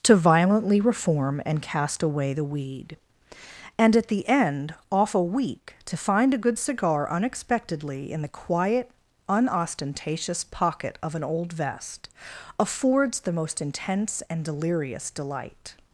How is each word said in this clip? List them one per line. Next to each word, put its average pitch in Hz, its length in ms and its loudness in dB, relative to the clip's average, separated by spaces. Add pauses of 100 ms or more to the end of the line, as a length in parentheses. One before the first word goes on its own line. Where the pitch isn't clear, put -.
To 226 120 8
violently 185 640 6
reform 147 640 0
and 156 160 0
cast - 400 -2
away 143 320 0
the 151 100 -4
weed 143 540 -8 (840)
and 226 140 8
at 226 140 4
the 202 200 -2
end 156 460 2 (160)
off 202 240 2
a 185 80 4
week 185 500 -2 (120)
to - 120 -6
find 240 380 4
a - 20 -2
good 233 220 0
cigar 170 500 0
unexpectedly 165 1000 -4
in 156 100 -4
the 147 80 -4
quiet, 196 640 -2 (380)
unostentatious 170 1120 -2
pocket - 580 -4
of 160 140 -6
an 156 80 -4
old 165 300 -4
vest, - 560 -8 (500)
affords 262 640 2
the 185 100 -4
most 165 300 -4
intense 190 680 -4
and 165 140 -4
delirious 151 680 -4
delight. 139 640 -10 (180)